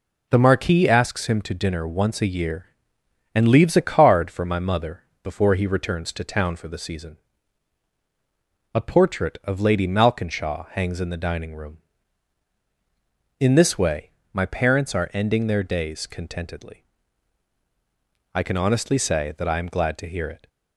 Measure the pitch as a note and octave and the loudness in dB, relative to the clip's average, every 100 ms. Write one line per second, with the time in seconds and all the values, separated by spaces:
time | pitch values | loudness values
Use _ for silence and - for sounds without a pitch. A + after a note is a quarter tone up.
0 | _ _ _ B2 C3 C3 - F3 F3+ A#2 | _ _ _ 4 6 4 4 2 4 4
1 | A#2+ - - A2 - F#2 G2 F2 D#2+ E2+ | 2 -4 -2 -2 -2 -4 -2 -2 -4 -2
2 | G#2 - G#2+ F2+ E2 D#2+ - _ _ _ | -2 0 -4 -2 -4 -6 -12 _ _ _
3 | _ _ _ A2+ A#2 C3 E3+ F3 - - | _ _ _ 2 6 6 6 2 2 6
4 | C#3+ F2+ E2+ - F2 F2 F#2 F2 D#2+ D#2+ | 6 6 0 -6 -6 -4 -2 -2 -4 -12
5 | _ _ F#2+ - G2+ F#2+ G2+ F#2+ - E2+ | _ _ -14 0 2 2 0 -2 -2 -6
6 | E2 - - G#2+ F2+ E2+ - - - D#2+ | -6 -10 -4 -2 -2 -4 -12 -12 -10 -12
7 | E2 D#2 _ _ _ _ _ _ _ _ | -12 -20 _ _ _ _ _ _ _ _
8 | _ _ _ _ _ _ _ A#2 - E3+ | _ _ _ _ _ _ _ -6 2 2
9 | F#3 - D#2+ - - F#2+ G#2 G#2+ F2+ G2 | 2 0 -6 -6 -8 -2 0 2 0 4
10 | A#2+ - F2 - D2+ D#2 E2+ - F2+ F2 | 4 4 -10 -6 -6 -8 -8 -6 -4 -4
11 | F2 E2+ F2 E2+ D#2+ D#2 D2+ D#2 _ _ | -6 -4 -4 -4 -8 -12 -14 -18 _ _
12 | _ _ _ _ _ _ _ _ _ _ | _ _ _ _ _ _ _ _ _ _
13 | _ _ _ _ C3 C3+ F3 - F2 D2+ | _ _ _ _ 4 6 4 2 -2 -2
14 | - _ _ G2 F#2 - B2 C3+ C#3 F#2 | -10 _ _ -4 -4 0 2 2 0 -4
15 | - G2+ G#2 A2+ A2 G#2 F#2+ F2+ D#2+ D#2 | -4 -4 -2 0 0 -2 -2 -4 -4 -8
16 | - - E2+ - E2+ - - - _ _ | -12 -12 -10 -10 -10 -12 -16 -20 _ _
17 | _ _ _ _ _ _ _ _ _ _ | _ _ _ _ _ _ _ _ _ _
18 | _ _ _ F#2+ F2 F2+ F#2+ A#2 - C3+ | _ _ _ -6 -2 0 0 0 0 -2
19 | - D#2+ D2+ D#2 E2+ E2 E2+ F2+ D#2+ D#2 | 0 -2 -2 -4 -2 -2 -2 -2 -2 -4
20 | E2 F2 D2+ C#2 _ _ _ | -10 -8 -8 -10 _ _ _